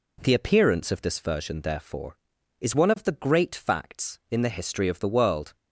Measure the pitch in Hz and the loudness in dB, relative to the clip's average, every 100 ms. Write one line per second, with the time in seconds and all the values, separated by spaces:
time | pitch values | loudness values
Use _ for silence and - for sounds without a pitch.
0 | _ - - 123 - 208 185 85 - 95 | _ -4 0 0 4 4 6 2 -2 -4
1 | 87 - - 76 - 78 80 76 - 71 | -4 -4 -4 -4 -4 -6 -4 -6 -6 -10
2 | 69 _ _ _ _ _ 113 135 185 214 | -10 _ _ _ _ _ -2 2 2 2
3 | - 151 135 165 180 - - 85 - - | 0 -2 2 2 2 -4 -2 -2 -4 -12
4 | - - _ 117 120 110 - - 95 87 | -12 -12 _ -2 -2 -4 -8 -2 -2 0
5 | 101 117 113 78 76 _ _ | 0 2 2 0 -6 _ _